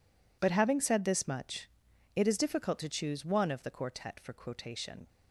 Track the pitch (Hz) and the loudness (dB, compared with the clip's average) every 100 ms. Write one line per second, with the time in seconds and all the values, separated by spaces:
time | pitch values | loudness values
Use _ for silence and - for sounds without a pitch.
0 | _ _ _ _ 190 180 220 277 - 220 | _ _ _ _ 4 6 4 4 4 2
1 | 190 185 - 131 - - - _ _ _ | 2 0 -2 -4 -6 -12 -12 _ _ _
2 | _ - 208 208 294 311 - 160 156 - | _ 2 2 4 0 0 -2 -2 -4 -4
3 | 151 143 151 208 180 131 - - 127 - | -2 -4 0 2 2 0 -6 -6 -6 -6
4 | - - - 117 - 120 120 120 - - | -12 -10 -14 -10 -10 -10 -10 -8 -10 -12
5 | - _ _ | -18 _ _